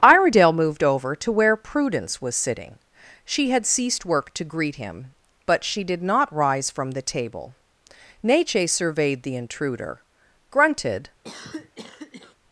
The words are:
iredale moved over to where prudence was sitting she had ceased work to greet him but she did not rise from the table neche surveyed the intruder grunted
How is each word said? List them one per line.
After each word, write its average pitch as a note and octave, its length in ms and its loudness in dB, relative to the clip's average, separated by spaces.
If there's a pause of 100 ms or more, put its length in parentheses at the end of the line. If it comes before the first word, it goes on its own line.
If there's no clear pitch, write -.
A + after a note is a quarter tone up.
iredale A#3 500 8
moved D#3+ 300 0
over C3+ 340 0
to - 140 -4
where A3 240 4
prudence G#3+ 640 -4
was B2 140 -4
sitting - 440 -6 (440)
she C#4 280 -2
had B3+ 140 0
ceased - 400 -2
work D#3+ 300 -2
to - 80 -6
greet D#3 320 -4
him A2+ 380 -12 (320)
but - 180 2
she - 200 -6
did F3 180 -4
not G#3+ 320 0
rise C#3 360 0
from C3 220 -6
the C3 100 -6
table A#2 540 -8 (680)
neche A#3 480 2
surveyed D3 560 0
the C3 120 -6
intruder A#2 680 -8 (460)
grunted C#4 600 -2 (1400)